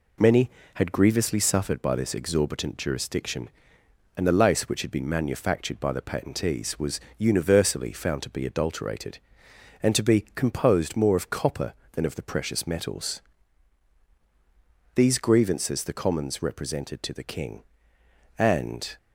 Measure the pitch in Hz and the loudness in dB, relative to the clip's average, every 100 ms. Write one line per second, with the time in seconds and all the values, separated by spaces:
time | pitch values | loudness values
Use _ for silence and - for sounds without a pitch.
0 | _ _ 110 120 127 - - - 92 - | _ _ 6 6 2 -6 -20 -4 -4 4
1 | 101 113 - 107 - 98 98 76 67 64 | 4 4 -2 -2 0 0 0 -2 -2 -2
2 | 65 57 76 82 73 - 76 - 71 65 | -4 -6 -2 0 0 -2 -8 -6 -6 -4
3 | - - - - 58 _ _ _ _ _ | -4 -6 -6 -10 -10 _ _ _ _ _
4 | _ - 90 90 107 82 - - - 73 | _ 0 2 6 4 2 -2 -6 -4 -4
5 | 67 82 76 64 98 - - - 71 64 | -2 -2 -2 -4 -4 -4 -6 -6 -4 -4
6 | - 64 - - 90 64 55 - 73 - | -6 -8 -8 -4 -4 -4 -6 -6 -6 -6
7 | - - 110 98 82 101 95 - 62 - | -12 -2 2 4 6 6 6 -2 -6 -4
8 | 90 71 - - 65 - 80 - 52 55 | -4 -4 -6 -6 -4 -2 -2 -2 -8 -8
9 | - - _ _ - - - - 110 107 | -10 -14 _ _ -20 -20 -20 -2 0 2
10 | 110 107 - - 123 - 131 92 78 - | 4 4 2 -2 -2 4 4 4 2 2
11 | 107 92 - - 143 - 62 - _ - | 4 4 0 -2 -2 -2 -6 -8 _ -4
12 | 80 - - 78 - - - 82 - 50 | -4 -4 -6 -6 -4 -6 -6 -6 -6 -8
13 | - - _ _ _ _ _ _ _ _ | -10 -10 _ _ _ _ _ _ _ _
14 | _ _ _ _ _ _ _ _ _ - | _ _ _ _ _ _ _ _ _ 2
15 | 127 123 - 113 101 82 - 67 - - | 4 2 4 4 4 -2 -2 -4 -6 -4
16 | 98 82 69 - 80 - 71 73 69 69 | -2 -2 -4 -4 -6 -4 -6 -6 -8 -10
17 | - 69 64 - 64 53 _ _ _ _ | -10 -10 -10 -8 -8 -10 _ _ _ _
18 | _ _ _ - 113 82 58 58 - - | _ _ _ 0 2 2 -2 -8 -10 -14
19 | _ | _